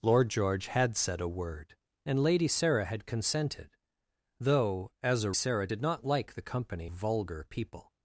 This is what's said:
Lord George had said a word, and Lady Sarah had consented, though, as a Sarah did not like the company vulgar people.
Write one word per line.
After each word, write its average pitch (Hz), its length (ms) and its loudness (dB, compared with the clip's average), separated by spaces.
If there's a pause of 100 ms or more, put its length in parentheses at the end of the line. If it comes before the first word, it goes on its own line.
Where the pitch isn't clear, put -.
Lord 113 280 6
George 98 340 2
had 127 320 0
said 90 240 -2
a 87 60 0
word, 85 480 -6 (320)
and 135 100 0
Lady 165 300 2
Sarah 139 380 2
had 110 200 -6
consented, 143 640 -2 (680)
though, 113 520 2 (120)
as 123 200 2
a 101 80 0
Sarah 101 380 0
did 107 160 -4
not 151 240 -2
like 139 260 0
the - 160 -12
company 85 420 -6
vulgar 92 580 -2
people. - 460 -10 (100)